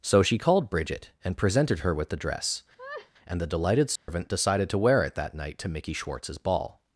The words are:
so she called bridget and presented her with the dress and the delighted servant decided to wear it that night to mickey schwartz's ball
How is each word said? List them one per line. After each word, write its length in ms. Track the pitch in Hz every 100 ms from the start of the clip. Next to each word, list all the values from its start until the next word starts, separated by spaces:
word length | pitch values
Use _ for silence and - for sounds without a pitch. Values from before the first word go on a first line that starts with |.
so 220 | - 101
she 160 | 92 113
called 300 | 165 190 127
bridget 420 | 82 80 - - _
and 140 | 92 90
presented 420 | 101 113 151 87
her 140 | 92
with 160 | 76 78
the 80 | -
dress 460 | 78 - - - _ _ 523 587 - _ -
and 120 | 87
the 80 | 82
delighted 420 | 82 85 117 147
servant 380 | - - 82 90
decided 420 | 95 - 98 95
to 80 | 101
wear 260 | 113 131
it 120 | 71 -
that 200 | 73 76
night 240 | 73 -
to 100 | -
mickey 240 | 78 -
schwartz's 460 | 78 - 69 - 78
ball 420 | 95 90 - - _